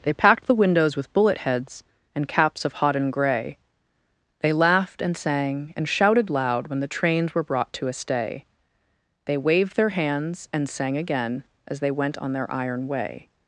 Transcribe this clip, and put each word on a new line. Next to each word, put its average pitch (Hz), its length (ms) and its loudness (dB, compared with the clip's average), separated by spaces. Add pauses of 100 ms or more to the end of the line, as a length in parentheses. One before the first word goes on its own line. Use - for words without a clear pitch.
They 151 100 0
packed 208 340 4
the 254 80 4
windows 170 400 4
with - 180 -6
bullet 208 260 4
heads 127 460 -4 (320)
And 147 120 -2
caps - 380 0
of 143 100 -4
hodden 139 360 0
gray; 131 480 -2 (800)
They 156 140 0
laughed 175 480 2
and 175 160 -2
sang 143 580 -2
and 156 140 -4
shouted 214 400 2
loud 131 400 0
When 139 100 -4
the 139 80 -2
trains 165 480 0
were 165 80 0
brought 135 300 -2
to 131 160 -4
a 127 40 -4
stay; - 520 -6 (800)
They 147 120 -2
waved 170 380 2
their 220 160 2
hands 156 640 -4
and 147 160 -2
sang 135 280 -4
again 131 460 -2 (240)
As 139 140 -8
they 143 100 0
went 143 260 -2
on 135 140 -6
their 135 180 -4
iron 127 380 -4
way. 123 420 -6 (180)